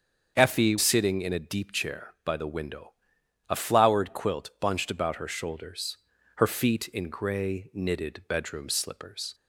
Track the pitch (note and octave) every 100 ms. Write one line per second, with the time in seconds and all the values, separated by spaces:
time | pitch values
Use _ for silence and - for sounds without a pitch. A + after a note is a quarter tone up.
0 | _ _ _ - B2+ - A2+ G#2+ - A#2+
1 | G2+ F#2+ F2+ F2 D#2 G2+ G2 - - C#2+
2 | - _ - D#2+ D#2 D#2+ D2 D2 C#2+ _
3 | _ _ _ _ _ - - A2+ A2 G#2
4 | F#2 - G#2+ D#2 - _ G2+ F#2 - F2+
5 | E2 D#2+ D#2 - E2+ D#2+ D#2+ - - -
6 | _ _ _ - A2 - B2 A2+ - -
7 | F2 - G2+ G2 G2 F#2+ G#2 G2+ F#2 E2+
8 | D#2+ - - E2 D#2 D#2 C#2 - - -
9 | - - - -